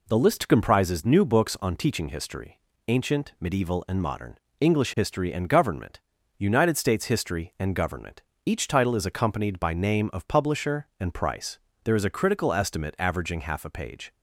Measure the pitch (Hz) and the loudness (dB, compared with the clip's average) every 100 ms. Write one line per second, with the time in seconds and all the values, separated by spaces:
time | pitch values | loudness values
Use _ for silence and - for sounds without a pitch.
0 | - 113 175 - - 131 - 101 90 87 | 0 4 4 2 4 4 6 4 4 0
1 | 107 165 165 113 107 - 95 87 151 - | 4 4 6 4 2 -2 -4 0 -2 -2
2 | 76 71 - 67 - _ _ _ - 123 | -6 -6 -8 -10 -12 _ _ _ -2 0
3 | - 147 147 _ 87 98 85 90 - 95 | 0 -4 -4 _ -4 -2 -2 -2 -2 -2
4 | 80 65 60 55 _ _ 156 151 123 - | -2 -4 -12 -18 _ _ 2 2 0 0
5 | 95 - 90 87 87 151 135 69 50 - | -2 -2 -4 -4 2 2 2 -4 -12 -18
6 | _ _ _ _ 101 120 170 147 - 110 | _ _ _ _ 2 4 2 2 2 0
7 | - 113 - 85 85 - 95 90 80 67 | 0 -2 -2 -6 -6 -4 -2 0 -2 -4
8 | 50 - _ _ - 226 - 143 123 117 | -14 -18 _ _ -4 -2 2 2 2 0
9 | 90 - 113 107 104 92 85 85 101 107 | -2 0 0 2 -2 -2 -2 0 2 2
10 | 107 92 - 151 147 151 147 147 - _ | 0 -4 0 0 2 -2 -2 -4 -8 _
11 | 92 - 76 52 - - _ _ - 110 | -6 -2 -4 -4 -10 -14 _ _ 0 2
12 | 98 - 190 202 151 90 - 82 76 - | 0 0 0 2 0 0 -2 -4 -6 -2
13 | 90 87 85 85 - 78 80 - 62 - | -2 0 -4 -6 -4 -6 -8 -10 -12 -12
14 | - _ | -18 _